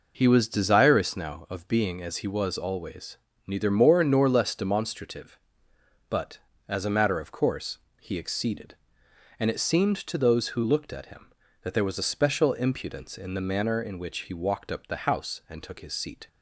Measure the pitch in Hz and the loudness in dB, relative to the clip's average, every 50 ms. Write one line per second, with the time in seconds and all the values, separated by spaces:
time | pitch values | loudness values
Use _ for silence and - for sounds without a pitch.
0 | _ _ _ - 127 123 123 123 110 - - 107 95 92 104 104 123 147 143 110 | _ _ _ 4 6 6 6 6 4 2 -2 -2 2 4 6 6 8 6 6 4
1 | 92 - - 95 82 76 73 80 82 _ 95 90 - _ 117 113 110 95 87 90 | 2 0 -6 -6 -8 -8 -8 -12 -10 _ -10 -10 -4 _ 0 0 0 0 -4 -6
2 | 87 87 82 - - 101 98 104 101 95 90 - 80 92 95 90 82 76 - - | -8 -8 -8 -6 -6 -4 -2 -2 -2 -2 -2 -4 -4 -4 -4 -6 -6 -10 -12 -14
3 | - - - _ _ _ _ _ _ - 98 95 107 104 101 104 120 143 170 180 | -16 -18 -20 _ _ _ _ _ _ -6 -4 0 0 2 4 6 8 8 8 6
4 | 165 143 135 135 139 135 127 120 110 - - - 101 98 101 107 113 - - - | 4 4 4 4 4 4 4 2 2 0 -4 -4 -2 0 0 0 0 -4 -8 -10
5 | - - - 80 76 - - _ _ _ _ _ _ _ _ _ _ _ _ _ | -12 -12 -12 -14 -14 -16 -20 _ _ _ _ _ _ _ _ _ _ _ _ _
6 | _ _ - 90 - _ - - _ _ _ _ _ - 101 101 92 104 101 107 | _ _ -4 -4 -4 _ -14 -20 _ _ _ _ _ -6 -4 -2 0 0 2 2
7 | 107 101 92 82 76 - - - 151 127 78 - - - - _ _ _ _ _ | 2 2 2 -2 -4 -8 -2 0 0 0 0 -2 -8 -10 -12 _ _ _ _ _
8 | _ - 101 85 80 - - - - 120 104 - 69 - - _ _ _ _ _ | _ -6 -6 -6 -4 -6 -8 -4 -4 -4 -4 -4 -10 -18 -20 _ _ _ _ _
9 | _ _ _ _ _ _ - _ 113 110 110 - - - - 170 196 208 202 - | _ _ _ _ _ _ -6 _ -2 0 0 -2 -2 0 2 2 4 2 0 -2
10 | - - - 151 131 120 120 120 113 - - 123 113 110 139 151 - - - 69 | -4 -6 -2 2 4 4 4 4 0 -2 -2 -2 2 2 2 0 0 -8 -12 -12
11 | - - - - - _ _ _ _ _ _ _ _ 92 - 113 101 95 92 - | -12 -14 -18 -20 -20 _ _ _ _ _ _ _ _ -2 0 0 0 0 -2 -4
12 | - - - _ 143 143 143 - 160 139 - 117 123 131 131 - - 85 - - | -4 -6 0 _ 0 0 4 2 2 2 2 0 -2 -2 -2 -2 -8 -8 -10 -10
13 | - - - - 95 92 95 95 95 95 95 101 104 113 113 113 113 107 95 87 | -12 -14 -14 -12 -8 -6 -4 -4 -2 -2 0 0 0 0 0 -2 -4 -6 -8 -8
14 | 90 82 - - - - 92 85 85 95 101 - - - 90 - _ - 82 73 | -8 -8 -8 -10 -8 -8 -8 -2 0 -2 -2 -2 -4 -8 -8 -8 _ -8 -8 -4
15 | - - 113 76 - - - - _ _ 82 78 - - 90 - - 78 - - | -2 -2 -2 -2 -4 -10 -12 -12 _ _ -14 -14 -12 -14 -14 -14 -12 -10 -10 -8
16 | - - - _ - _ _ _ | -8 -10 -12 _ -20 _ _ _